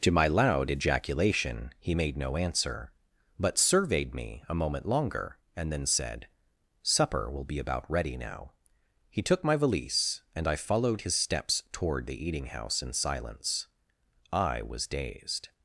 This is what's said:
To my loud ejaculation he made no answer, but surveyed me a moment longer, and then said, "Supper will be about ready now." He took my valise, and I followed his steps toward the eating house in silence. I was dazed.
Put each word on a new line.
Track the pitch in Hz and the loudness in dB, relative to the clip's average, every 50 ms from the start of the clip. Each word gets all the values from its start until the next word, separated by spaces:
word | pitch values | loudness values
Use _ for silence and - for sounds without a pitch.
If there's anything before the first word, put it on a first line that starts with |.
To | - 92 | 4 6
my | 85 82 78 | 6 6 6
loud | 78 76 101 127 131 85 67 67 67 | 6 4 4 4 4 4 2 2 0
ejaculation | 71 69 - 80 67 64 - - 69 69 92 107 98 - - 67 58 55 57 60 - _ | 0 0 2 2 2 2 0 -2 0 2 2 4 4 2 0 -2 -6 -6 -8 -10 -14 _
he | - 90 | -4 -2
made | 85 85 80 76 64 | 0 0 0 0 -2
no | 71 69 65 67 | -2 -4 -2 0
answer, | 82 90 87 78 - - 67 58 55 55 - _ _ _ _ _ _ _ _ _ | 0 -2 0 0 -2 -2 -2 -4 -8 -10 -14 _ _ _ _ _ _ _ _ _
but | - 92 95 - - | -2 -2 0 2 4
surveyed | - - - 190 196 156 98 76 71 64 - | 4 6 6 4 4 4 2 0 0 -2 -6
me | 64 58 55 53 58 - | -8 -8 -8 -10 -14 -6
a | - 82 | -4 0
moment | 85 80 76 71 69 - | 0 0 0 0 -2 -2
longer, | 101 117 147 151 107 - - 50 - - _ _ _ _ | 0 0 2 0 0 -2 -4 -6 -6 -12 _ _ _ _
and | - 82 78 76 | -6 -4 -2 -2
then | 71 69 | -2 0
said, | 65 - - 65 58 57 55 - - _ _ _ _ _ _ _ _ _ _ | 0 0 0 -2 -4 -8 -10 -12 -18 _ _ _ _ _ _ _ _ _ _
"Supper | _ - - - 156 - - 67 52 60 | _ 0 2 2 2 2 2 -2 -2 -2
will | 69 69 67 | -6 -6 -6
be | 69 73 71 | -4 -4 -4
about | 65 - 64 64 - - | -2 -2 -4 -4 -2 0
ready | 78 87 87 69 64 | 0 0 0 0 -4
now." | 64 58 107 95 95 - - _ _ _ _ _ _ _ _ _ _ _ _ | -6 -8 -10 -10 -12 -14 -16 _ _ _ _ _ _ _ _ _ _ _ _
He | - 107 | -4 -4
took | 98 - 180 - - | 2 2 2 4 6
my | 151 151 | 2 4
valise, | 147 147 135 104 73 60 - - - - - - - _ _ _ | 4 4 4 4 2 0 0 0 0 0 0 -4 -6 _ _ _
and | 82 82 | 0 2
I | 78 76 | 2 0
followed | - - - 101 110 127 123 113 104 | 0 0 2 2 4 4 2 0 0
his | - 87 85 | -2 -2 0
steps | - - - 87 73 - - - - - _ | 0 0 0 0 -2 0 -2 -4 -4 -4 _
toward | - - 92 82 73 65 60 65 | -6 -2 0 0 0 0 -2 -4
the | 65 53 73 85 | -6 -4 -2 -2
eating | 80 71 67 - | -2 -2 -4 -6
house | - 60 57 57 - - | -8 -8 -6 -4 -4 -4
in | - 64 | -4 -4
silence. | - - - 73 69 64 58 57 53 - - - - - - _ _ _ _ _ _ _ _ _ _ _ _ _ | -4 -2 0 0 -2 -2 -4 -8 -12 -6 -6 -4 -4 -4 -6 _ _ _ _ _ _ _ _ _ _ _ _ _
I | - 92 98 78 60 58 | 0 2 2 2 0 -2
was | 53 55 60 55 - | -4 -6 -6 -6 -6
dazed. | - 69 69 67 58 50 - - - - - - - _ _ | -4 -2 -4 -4 -4 -8 -12 -10 -8 -8 -8 -8 -12 _ _